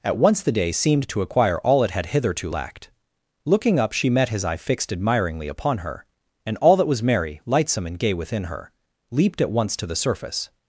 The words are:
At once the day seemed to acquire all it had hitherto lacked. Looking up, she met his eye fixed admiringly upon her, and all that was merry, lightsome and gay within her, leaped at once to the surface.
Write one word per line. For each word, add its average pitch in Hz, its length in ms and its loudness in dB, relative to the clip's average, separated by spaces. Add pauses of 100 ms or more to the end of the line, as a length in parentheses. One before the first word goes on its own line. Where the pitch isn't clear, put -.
At 98 140 0
once 196 240 4
the - 100 0
day 92 200 0
seemed 143 380 2
to 104 120 -2
acquire 95 380 0
all 131 240 2
it 101 80 0
had 87 160 -4
hitherto 104 420 -4
lacked. 73 420 -10 (560)
Looking 202 340 2
up, 110 120 2
she - 180 0
met 123 200 2
his 98 160 -4
eye 82 120 -2
fixed - 360 -4
admiringly 87 540 -2
upon 113 320 -2
her, 76 260 -10 (400)
and 110 120 -4
all 175 200 8
that 170 100 2
was 117 160 0
merry, 85 420 0
lightsome 120 400 0
and 85 140 -8
gay 107 140 0
within 90 320 -4
her, 78 260 -10 (400)
leaped 160 300 2
at 95 100 0
once 110 240 0
to 98 120 -8
the 82 100 -4
surface. - 520 -6 (180)